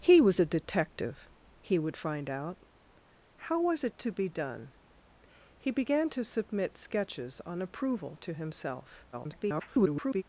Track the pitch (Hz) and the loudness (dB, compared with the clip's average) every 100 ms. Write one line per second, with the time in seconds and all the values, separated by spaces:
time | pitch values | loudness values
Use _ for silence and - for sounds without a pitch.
0 | - 349 214 185 165 160 - 196 156 - | 10 10 10 6 2 0 0 -2 -2 -2
1 | 117 - - - - - - 180 156 156 | -6 -6 -18 -20 -20 -20 0 0 0 -4
2 | 160 151 139 135 156 180 - _ _ - | -6 -4 -4 -6 -6 -10 -18 _ _ -20
3 | _ - _ - - 330 339 330 240 - | _ -20 _ -18 -4 0 2 0 -4 -4
4 | 233 196 190 170 139 117 123 - - - | -6 -2 -2 -2 -6 -6 -12 -20 -20 -20
5 | _ - - - - - 269 254 254 285 | _ -20 -20 -20 -20 -6 -2 -2 2 2
6 | 311 262 226 233 214 202 185 - - 104 | 2 -2 -4 -4 -2 -2 -2 -6 -4 -2
7 | 98 - 123 - - 175 185 - 269 247 | -2 -6 -10 -10 -8 -6 -6 -4 -2 -2
8 | 139 151 - 160 160 151 147 131 135 - | -6 -10 -8 -6 -6 -4 -6 -8 -12 -20
9 | - 120 151 - 208 202 - - 185 147 | -14 -10 -10 -6 -4 -4 0 2 4 2
10 | 269 196 | -2 -2